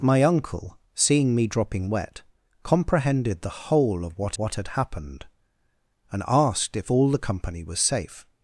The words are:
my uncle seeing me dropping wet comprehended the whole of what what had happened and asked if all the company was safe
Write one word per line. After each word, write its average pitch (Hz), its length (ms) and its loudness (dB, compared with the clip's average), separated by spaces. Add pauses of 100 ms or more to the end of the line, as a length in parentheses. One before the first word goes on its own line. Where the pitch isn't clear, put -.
my 131 200 6
uncle 143 560 0 (160)
seeing 139 400 2
me 120 100 2
dropping 104 460 -2
wet - 320 -6 (400)
comprehended 139 800 2
the - 260 -12
whole 117 340 4
of 82 140 -8
what 101 200 -4
what 107 180 -4
had 101 120 -6
happened 76 580 -6 (880)
and 98 160 -4
asked 127 480 2
if 104 160 -4
all 135 180 4
the 143 160 -2
company 87 380 -4
was 82 160 -8
safe - 460 -4 (180)